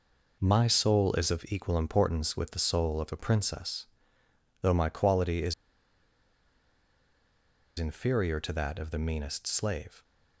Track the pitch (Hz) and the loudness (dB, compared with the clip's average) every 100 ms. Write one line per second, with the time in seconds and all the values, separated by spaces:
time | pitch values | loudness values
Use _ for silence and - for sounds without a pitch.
0 | _ _ _ _ 95 104 117 - 110 104 | _ _ _ _ 4 4 4 2 4 4
1 | 98 - 85 85 - 98 - 85 80 101 | 4 2 0 -2 -4 -6 -2 0 2 2
2 | 92 82 76 - 78 - - 87 82 78 | 2 0 -4 -4 -6 -2 0 0 0 -2
3 | 78 - - 110 - - - - - _ | -6 -6 0 0 0 -6 -10 -12 -14 _
4 | _ _ _ _ _ _ 95 87 80 - | _ _ _ _ _ _ 2 2 2 2
5 | 101 92 87 85 85 - _ _ _ _ | 2 2 0 -2 -2 -6 _ _ _ _
6 | _ _ _ _ _ _ _ _ _ _ | _ _ _ _ _ _ _ _ _ _
7 | _ _ _ _ _ _ _ - 80 - | _ _ _ _ _ _ _ -6 -6 -4
8 | 120 123 90 78 - 80 73 - 78 78 | -2 0 0 -2 -2 -4 -4 -4 -6 -2
9 | 80 80 71 - - - 107 78 - - | -2 -2 -4 -6 -4 -2 -2 -4 -8 -20
10 | _ _ _ _ | _ _ _ _